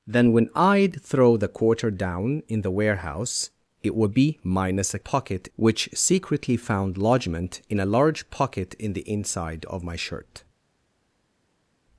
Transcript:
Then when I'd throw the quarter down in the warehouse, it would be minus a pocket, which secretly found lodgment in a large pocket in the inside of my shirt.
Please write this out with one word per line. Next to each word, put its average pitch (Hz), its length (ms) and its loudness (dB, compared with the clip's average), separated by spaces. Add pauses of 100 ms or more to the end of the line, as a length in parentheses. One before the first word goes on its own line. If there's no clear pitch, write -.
Then 120 240 6
when 113 240 4
I'd 196 460 2
throw 123 360 4
the 101 100 0
quarter 113 440 0
down 98 560 -4
in 110 140 -4
the 95 100 -4
warehouse, 98 800 -2 (320)
it 101 120 -2
would 107 180 2
be 143 300 2
minus 95 500 -2
a 101 100 -8
pocket, 110 520 -4
which 110 360 2
secretly 147 640 0
found 98 400 -2
lodgment 95 720 0
in 104 120 -2
a 95 60 0
large 139 440 0
pocket - 440 -4
in 107 180 -6
the 92 160 -8
inside 87 580 -6
of 90 160 -8
my 85 140 -8
shirt. - 480 -12 (1500)